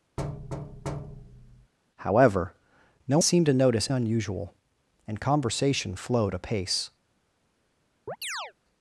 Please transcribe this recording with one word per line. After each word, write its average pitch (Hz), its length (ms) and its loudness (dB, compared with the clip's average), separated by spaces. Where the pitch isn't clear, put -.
However, 98 560 4
no 135 120 4
seemed 175 280 4
to 143 60 4
notice 127 380 4
unusual, 110 600 -2
and 107 140 -8
conversation 135 760 0
flowed 107 420 0
apace. - 560 -4